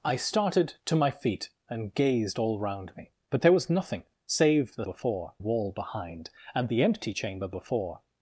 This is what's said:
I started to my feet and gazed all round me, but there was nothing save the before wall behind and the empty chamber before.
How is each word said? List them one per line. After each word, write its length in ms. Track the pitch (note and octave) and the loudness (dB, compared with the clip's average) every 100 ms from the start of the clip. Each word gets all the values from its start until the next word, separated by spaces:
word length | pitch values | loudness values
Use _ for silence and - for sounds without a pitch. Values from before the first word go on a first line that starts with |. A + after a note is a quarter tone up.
I 120 | - | -2
started 600 | B2+ - G#3+ G3+ F#3 E3 - | -2 0 0 2 2 2 -2
to 100 | - | 0
my 160 | D#3+ C#3+ | 2 2
feet 380 | - B2 F#2+ - _ _ | 2 -2 -2 -8 _ _
and 240 | A#2 G#2+ | -8 -4
gazed 460 | - C#3 B2 G#2 - | 2 2 2 0 0
all 200 | A2+ G#2 | -2 0
round 320 | G2+ G2 F#2+ - | -4 -4 -10 -14
me, 140 | - _ _ | -18 _ _
but 120 | C#3 | 4
there 100 | E3+ | 6
was 180 | F3+ - | 6 4
nothing 340 | F3 - - - _ | -2 -2 -8 -10 _
save 500 | - - D#3 D3+ B2 | -8 4 4 4 2
the 100 | - | -4
before 520 | G#2 - B2+ G2 E2 _ | -8 -4 -4 -4 -8 _
wall 340 | G2+ A#2 G2+ | -4 -2 -2
behind 580 | - - A2 F2 E2 E2 - - | -6 -8 -8 -8 -12 -16 -18 -8
and 140 | B2+ B2 | -4 0
the 140 | A2+ | 2
empty 300 | F#3 A3 - | 2 0 -6
chamber 360 | G2 G#2 G2 F#2+ | -6 -6 -6 -8
before. 520 | F#2+ - A#2+ F#2 - _ _ | -8 -4 -4 -4 -10 _ _